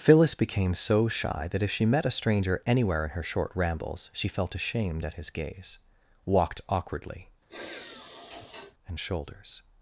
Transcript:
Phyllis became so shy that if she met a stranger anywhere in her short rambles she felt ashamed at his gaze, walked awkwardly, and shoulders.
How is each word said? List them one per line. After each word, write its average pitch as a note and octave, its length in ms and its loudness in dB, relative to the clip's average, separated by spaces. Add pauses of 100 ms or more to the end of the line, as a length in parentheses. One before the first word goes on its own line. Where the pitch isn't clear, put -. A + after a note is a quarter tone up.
Phyllis D#3 320 8
became F#2+ 400 0
so A2 340 4
shy - 440 -4
that G2 100 -2
if G2+ 80 0
she - 160 2
met C3 220 4
a B2 100 0
stranger G2 480 0
anywhere G#2+ 380 2
in D#2 80 -4
her E2+ 100 -4
short - 320 -2
rambles E2+ 580 -2
she - 160 -2
felt - 280 -2
ashamed F2 500 -2
at D#2+ 120 -6
his E2 140 -8
gaze, - 480 -10 (460)
walked F#2+ 460 2
awkwardly, - 640 -4 (1500)
and E2+ 120 -8
shoulders. - 640 -6 (180)